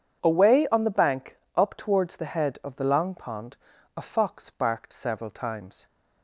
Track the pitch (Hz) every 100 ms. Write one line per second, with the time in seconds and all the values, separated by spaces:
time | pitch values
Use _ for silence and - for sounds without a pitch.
0 | _ _ 170 165 202 269 311 226 220 202
1 | 160 131 - _ _ - 202 - - 196
2 | 180 - 151 165 147 - 135 131 135 143
3 | 185 185 - 107 117 - _ _ _ -
4 | - - 208 - - _ 123 113 - -
5 | 123 110 110 - 120 110 95 - - _
6 | _ _